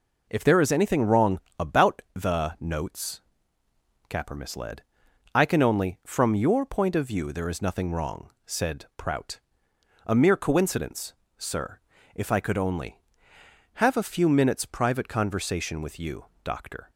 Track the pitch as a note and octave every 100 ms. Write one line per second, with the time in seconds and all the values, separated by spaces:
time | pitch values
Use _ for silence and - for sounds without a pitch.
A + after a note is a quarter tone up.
0 | _ _ _ G#2+ - F3+ C#3+ D3 G#3 E3+
1 | G#2+ A2+ G#2+ F#2 _ - D#2+ C3+ F3+ -
2 | _ F#2 F#2+ E2+ D2+ - E2 D#2 D#2+ -
3 | - - _ _ _ _ _ _ _ _
4 | _ E2+ - C#2+ C2+ C2 A#1 A1 _ _
5 | _ _ _ B2 D3+ E3+ B2 G#2+ F#2 F2+
6 | - - A#2+ G#2 B2+ B3+ C#4 - F#3+ E3+
7 | C3 G2+ D2 D#2 E2+ F2 G2 F#2+ F2+ E2+
8 | D2 G1+ - _ - - E2+ C#2+ - -
9 | - D2 - - _ _ _ _ _ _
10 | - A2+ E3 G3 - D3 F#3 G2 C#2+ -
11 | - _ _ _ - E2 C2 - _ _
12 | _ - G#2 G#2+ - G2 F#2+ F2+ C2 -
13 | _ _ _ - - _ _ - A#3+ B3+
14 | G3+ - E3+ C#3 C3 - - - A#2+ B2+
15 | - A#2 G#2 F#2 - F2 - D#2+ D2+ -
16 | E2 A#1+ - _ - - - - -